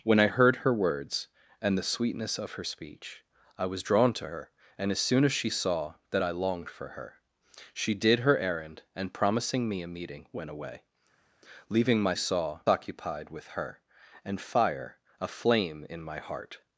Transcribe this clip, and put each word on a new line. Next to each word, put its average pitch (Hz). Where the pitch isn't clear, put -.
When 110
I 107
heard 123
her 131
words 80
and 98
the 92
sweetness -
of 104
her 92
speech, -
I 95
was 90
drawn 113
to -
her; 78
and 98
as 92
soon 127
as 139
she 113
saw 80
that 95
I 87
longed 87
for -
her, -
she -
did 110
her 139
errand 80
and 95
promising 117
me 98
a 85
meeting, 82
went 156
away, 73
leaving 113
my 92
saw 82
occupied 80
with 78
her 71
and 98
fire 80
a 92
flame 90
in 82
my 78
heart. -